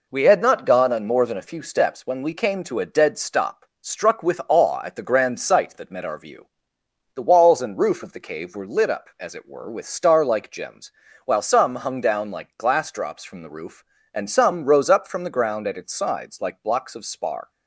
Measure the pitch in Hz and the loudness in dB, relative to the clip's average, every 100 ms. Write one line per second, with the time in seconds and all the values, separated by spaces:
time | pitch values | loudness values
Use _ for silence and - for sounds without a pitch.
0 | _ 135 147 202 233 262 127 123 127 117 | _ 2 4 6 4 0 4 4 4 0
1 | 104 123 117 101 - 165 127 - 101 - | 0 0 0 -2 -8 -12 -6 0 0 -2
2 | - 131 143 165 208 196 165 113 90 - | -10 -6 -6 -4 -4 -4 -6 -6 -2 2
3 | 151 120 - 135 80 - _ _ - - | 2 0 -4 -2 -2 -6 _ _ -14 0
4 | 214 220 165 175 - 160 107 65 - - | 0 2 -2 -4 2 4 4 0 -8 -12
5 | 107 127 127 120 - 165 92 - 82 92 | 0 2 2 -2 0 0 0 -12 -14 -10
6 | 85 76 78 65 _ _ _ _ _ _ | -8 -10 -14 -20 _ _ _ _ _ _
7 | _ - 120 175 170 160 120 95 214 - | _ -8 4 8 8 6 -2 -2 0 0
8 | 98 - - 80 90 101 98 165 196 98 | -6 -16 -12 -10 -10 -10 -6 -2 -2 -2
9 | _ _ 90 82 - 67 67 110 - - | _ _ -14 -14 -16 -16 -10 -12 -10 0
10 | 175 160 139 107 - - 69 53 - _ | 4 4 4 0 -4 -12 -14 _ -20 _
11 | _ _ - 107 - 240 151 123 135 131 | _ _ -2 -2 2 2 2 -2 -6 -2
12 | 117 104 107 87 80 - 117 147 151 - | 0 0 -4 -10 -14 -4 0 0 -4 -8
13 | 80 82 - 92 80 78 85 - _ _ | -8 -10 -18 -16 -16 -14 -14 -16 _ _
14 | _ 107 101 - 226 175 135 147 135 196 | _ -8 0 2 2 2 4 4 6 2
15 | - 185 175 127 110 107 101 92 - - | 2 -8 -6 -2 -2 -2 -6 -8 -12 -6
16 | 196 92 62 - 95 - 107 123 - 117 | -4 -4 -8 -8 -8 -6 -4 -4 -4 -16
17 | - - 82 62 50 _ | -14 -8 -8 -8 -12 _